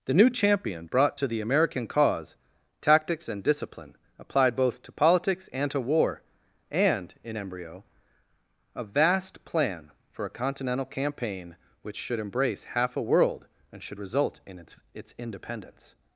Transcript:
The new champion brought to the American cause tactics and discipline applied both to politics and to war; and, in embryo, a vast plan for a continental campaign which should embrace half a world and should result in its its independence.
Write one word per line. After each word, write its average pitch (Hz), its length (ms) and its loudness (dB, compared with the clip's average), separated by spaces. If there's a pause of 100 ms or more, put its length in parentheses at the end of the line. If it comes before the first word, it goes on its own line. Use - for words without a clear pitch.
The 131 100 0
new 226 160 8
champion 190 560 0
brought 131 320 2
to 135 100 0
the 113 140 -2
American 131 440 0
cause 101 520 2 (420)
tactics 156 480 2
and 101 160 -6
discipline 87 540 -2 (200)
applied 127 380 2
both 127 280 0
to - 100 -20
politics 175 580 2
and 139 200 -2
to 135 100 -2
war; 120 420 0 (480)
and, 135 500 0
in 113 140 -8
embryo, 92 480 -8 (880)
a 120 120 -6
vast 165 580 0
plan 92 480 -2 (180)
for - 140 -8
a 98 120 -8
continental 131 500 -4
campaign 104 720 -6 (240)
which 107 160 -8
should 117 220 -4
embrace 110 560 -4
half 123 200 0
a 135 60 0
world 123 460 2 (260)
and 101 100 -14
should 101 160 -10
result 104 480 -2
in 92 140 -14
its - 180 -18 (160)
its - 240 -14
independence. 117 800 -10 (200)